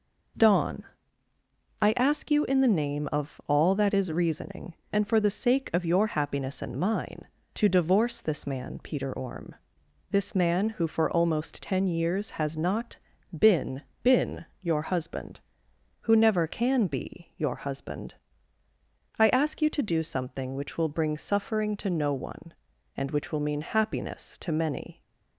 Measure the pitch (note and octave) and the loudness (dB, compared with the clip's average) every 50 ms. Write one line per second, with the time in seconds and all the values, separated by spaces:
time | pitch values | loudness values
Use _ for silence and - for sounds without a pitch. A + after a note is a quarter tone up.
0 | _ _ _ _ _ _ _ - A3+ A3 G3+ E3 E2 D2+ D2 - - - _ _ | _ _ _ _ _ _ _ 4 6 6 6 4 2 0 -4 -8 -12 -16 _ _
1 | _ _ _ _ _ _ _ _ _ _ _ _ _ _ _ _ G3+ G#3 - - | _ _ _ _ _ _ _ _ _ _ _ _ _ _ _ _ 2 2 4 4
2 | B3+ C#4 D4 - - - D4 D4 D4+ - C4+ C4+ C4+ B3+ G3+ D#3+ D3 C#3+ C#3+ D3 | 2 2 0 -2 0 2 2 2 2 2 2 4 4 4 4 2 2 0 -2 -2
3 | D3+ - - D3+ D3+ - - - _ - D3 D3 D#3+ F3+ G3 G3+ G#3 G3+ - G3 | -2 0 0 -2 -2 -4 -10 -14 _ 0 2 4 4 4 4 2 2 2 2 0
4 | F#3+ F#3+ D#3+ E3+ F3 E3 D#3 - - - - - - - - _ _ _ - G#3 | 0 0 0 0 0 0 0 -2 -6 -8 -8 -10 -10 -10 -12 _ _ _ -2 -2
5 | G#3 - A3+ A3 G3+ G#3 - - - B3 B3+ C4+ C4 - - F3+ E3 E3 E3+ F#3 | 0 2 2 2 2 2 -2 2 2 2 2 2 0 -2 -2 -2 0 2 2 2
6 | G#3+ G#3+ - D3 D3 - - C#3 C3+ C3+ - - - C#3 - B2 F3 G#3 A3+ E3 | 2 0 0 -2 -2 -2 -2 -4 -4 -4 -4 -6 -6 -6 -2 -2 0 0 0 -2
7 | A#2+ - G1+ G1+ - - _ _ _ _ _ - G#3+ G3+ E3 F#3 D#3+ D#3+ F#3 G#3 | -4 -6 -10 -14 -14 -18 _ _ _ _ _ 2 2 4 4 4 4 4 4 4
8 | A3+ A#3+ - - - - D3 - - C#3+ C3+ B2+ B2+ - B2+ - - - E3 C#3 | 4 0 -2 -4 -2 -2 -2 -2 -4 -4 -4 -4 -4 -6 -8 -10 -8 -6 -4 -4
9 | C#3 C3+ - - C3 A#2+ - - - - - - _ _ _ _ _ _ _ _ | -4 -4 -4 -6 -6 -6 -8 -10 -10 -12 -16 -18 _ _ _ _ _ _ _ _
10 | _ _ - G3+ G3 - - F#3 F3 E3+ E3+ F3+ G3+ A3 G#3+ - E3+ D#3+ - - | _ _ 0 0 0 2 0 2 2 4 2 2 0 -2 0 -2 -4 -2 0 0
11 | D#3+ - - E3+ E3+ E3+ D#3+ D3+ D#3 - - - - - F#3+ F#3 G3 F#3+ E3+ E3 | 0 2 2 2 2 2 2 0 -2 -4 -8 -8 -4 -2 0 0 0 0 0 0
12 | E3 E3 F3+ G3 G#3 - - - D#3+ D3+ E3 D#3 D#3+ F3+ G3+ A3+ A#3+ - - - | 0 0 0 -2 -4 -6 -4 -4 -4 -2 -2 0 0 0 0 0 -4 -8 -14 -20
13 | _ _ _ _ _ _ - D3 - A3 F#3+ D3 A#2+ B2+ C3 C3+ - _ _ _ | _ _ _ _ _ _ -2 4 6 6 6 4 0 -4 -6 -8 -10 _ _ _
14 | _ B3 C4 F3+ B2 D#2 D#2+ - E3 _ _ _ - E3+ D#3+ D3+ D#3 - F3+ F3 | _ 4 4 4 4 0 -4 -8 -10 _ _ _ -2 0 0 0 0 -2 -2 -2
15 | D#3 - - - - - - - _ _ _ _ _ _ _ _ _ _ _ _ | -2 -4 -8 -8 -8 -8 -14 -16 _ _ _ _ _ _ _ _ _ _ _ _
16 | _ - A3+ A3 A3 A3 G3+ F3+ E3 D#3+ - - A#3 B3+ C4+ B3+ G#3+ E3 - B2 | _ 4 4 6 6 4 4 2 0 0 -2 -2 0 2 2 2 2 0 0 -4
17 | - - - - - _ _ - D3+ C3+ B2+ - - C#3 C3+ - _ - - - | -6 -8 -12 -14 -18 _ _ -2 -2 -2 -2 -2 -4 -6 -6 -4 _ -8 -8 -8
18 | - - - _ _ _ _ _ _ _ _ _ _ _ _ _ _ _ _ _ | -8 -12 -14 _ _ _ _ _ _ _ _ _ _ _ _ _ _ _ _ _
19 | _ _ _ - A3 A3 - B3+ D4 D4+ - - D4+ D4+ - - A3 G3 E3+ D#3+ | _ _ _ 0 2 2 4 2 0 0 0 -2 -2 0 0 -2 -2 0 0 0
20 | D#3+ - - C3 B2+ E3 _ C3+ C3 B2+ C3+ C3+ C#3 - - - E3 D#3 D3 - | 0 0 -2 -2 -4 -4 _ -6 -6 -4 -4 -6 -6 -6 -2 -2 -2 0 0 0
21 | D#3+ D3+ D3+ D3+ - - G#3 G3+ - - A3+ G#3+ G#3+ G#3 G#3+ - - G3 F3+ D#3+ | 0 0 0 -2 -2 0 0 0 0 -2 -2 -2 0 -2 -4 -2 -2 -2 0 0
22 | D3 D3 C#3+ C3 - - - - - E3 - _ _ _ _ _ _ _ _ - | 0 0 0 -2 -4 -8 -8 -12 -14 -18 -20 _ _ _ _ _ _ _ _ -6
23 | C3+ C#3 D3 D3 - - - D3+ D3 D3+ D3 D3 D#3+ - - A3 G#3+ - - A#2+ | -4 -2 -2 -2 -2 -2 -4 -2 -2 -2 -2 -4 -6 -2 0 0 0 0 -2 -4
24 | - D#2+ - - - - - - - - D#3 D#3 E3 D#3 C3+ - - - D#3+ _ | -4 -6 -8 -8 -8 -10 -10 -8 -4 -2 0 0 0 0 -2 -4 -8 -10 -14 _
25 | _ _ _ _ _ _ _ | _ _ _ _ _ _ _